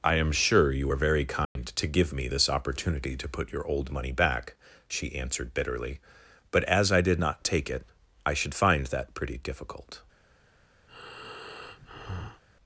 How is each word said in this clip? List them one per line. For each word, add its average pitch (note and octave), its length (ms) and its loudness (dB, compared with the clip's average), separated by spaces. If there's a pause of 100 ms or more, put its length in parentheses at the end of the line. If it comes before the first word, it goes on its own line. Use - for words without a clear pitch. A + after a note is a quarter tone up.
"I D#2+ 120 4
am D#2+ 160 4
sure D2+ 400 6
you C2+ 200 0
are C#2 40 2
very D2+ 300 4
kind C2+ 400 -4 (100)
to - 100 0
give D2+ 280 2
me C2+ 160 -4
this C2+ 240 0
opportunity C#2 680 -2
to C#2 100 -8
put C2+ 240 -6
your - 160 -6
old C#2+ 240 0
money C2+ 200 -4
back," C2 420 0 (340)
she - 280 -6
answered B1+ 400 -6
bitterly, B1 460 -4 (500)
"but - 140 4
as G2 280 4
I F2+ 80 6
did F2 180 4
not D#2+ 280 0
take D2+ 260 0
it B1+ 160 -6 (400)
I D2 80 2
should C#2+ 220 -2
find D#2 320 4
that C2 260 -4
pretty - 240 -6
difficult. - 640 -10 (2750)